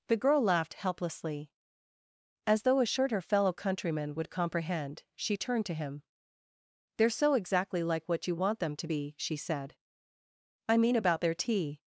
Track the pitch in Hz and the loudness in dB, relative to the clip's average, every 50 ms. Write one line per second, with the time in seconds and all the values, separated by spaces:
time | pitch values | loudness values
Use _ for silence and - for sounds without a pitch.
0 | _ - 233 208 247 269 302 294 240 202 180 170 160 - - - - 190 175 - | _ 0 0 2 4 4 4 4 4 4 2 2 0 -2 -8 -4 -4 -4 -2 -2
1 | 180 165 - - - 160 151 147 151 _ _ _ _ _ _ _ _ _ _ _ | -6 -6 -6 -6 -6 -6 -6 -6 -8 _ _ _ _ _ _ _ _ _ _ _
2 | _ _ _ _ _ _ _ _ _ 214 214 214 - 254 269 269 247 226 - - | _ _ _ _ _ _ _ _ _ 2 2 4 4 4 4 4 4 2 2 0
3 | 262 262 240 190 - _ 208 202 202 190 175 - - 202 190 - - 170 151 151 | 0 0 0 -2 0 _ 2 4 4 2 0 0 -2 -2 -2 0 -2 -2 -2 -2
4 | 151 147 147 151 160 - - 180 175 165 - 170 160 156 180 160 147 139 147 - | -4 -4 -4 -6 -6 -6 -2 -4 -2 -2 -2 -4 -2 -2 -4 -4 -4 -6 -8 -12
5 | _ _ _ - - - 208 - - - 247 226 208 - 165 156 156 139 143 147 | _ _ _ -10 -4 -4 -4 -4 -2 -2 -2 -2 -2 -2 -4 -4 -4 -6 -8 -10
6 | _ _ _ _ _ _ _ _ _ _ _ _ _ _ _ _ _ _ _ - | _ _ _ _ _ _ _ _ _ _ _ _ _ _ _ _ _ _ _ 0
7 | 220 233 - - 294 302 285 233 185 - 196 180 190 _ - 175 165 165 165 165 | 0 0 2 2 2 2 2 2 0 0 0 0 0 _ -2 -2 0 0 -2 -2
8 | _ - 170 160 - - 170 165 185 202 226 - 175 156 151 - - 151 156 147 | _ -2 -2 -2 0 -4 -2 0 0 0 0 -2 -4 -4 -4 -6 -4 -4 -2 -2
9 | 143 147 147 - - - 156 151 - - 160 143 135 139 - _ _ _ _ _ | -2 -6 -8 -8 -6 -6 -6 -6 -4 -4 -4 -4 -6 -10 -14 _ _ _ _ _
10 | _ _ _ _ _ _ _ _ _ _ _ _ _ - 226 226 226 233 247 226 | _ _ _ _ _ _ _ _ _ _ _ _ _ 0 2 4 4 4 2 2
11 | - 185 170 - - 165 165 - - - 226 202 165 147 151 - _ _ | 2 2 2 2 0 0 0 0 -2 0 0 0 0 -2 -6 -10 _ _